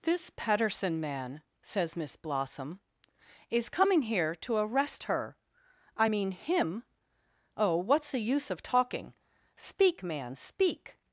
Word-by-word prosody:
"This 340 +1 0
Pedersen 210 -6 +1
man," 140 -1 -5 0.2
says 175 -5 -2
Miss 160 -4 -6
Blossom, 140 +2 -5 0.7
"is 235 0 +1
coming 380 -3 +5
here 190 - +1
to 225 +8 -3
arrest 245 +7 +1
her - - -2 0.6
I 220 0 +5
mean 205 -3 +1
him! 220 - -1 0.7
Oh, 200 -6 +3
what's 280 - +2
the 255 - -1
use 265 +6 0
of - - -5
talking! 250 0 +1 0.4
Speak, 375 -3 +3
man! 140 -7 -5
Speak!" 375 - -1
210 Hz, 130 wpm, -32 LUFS, 160-260 Hz, 0.7 s, coming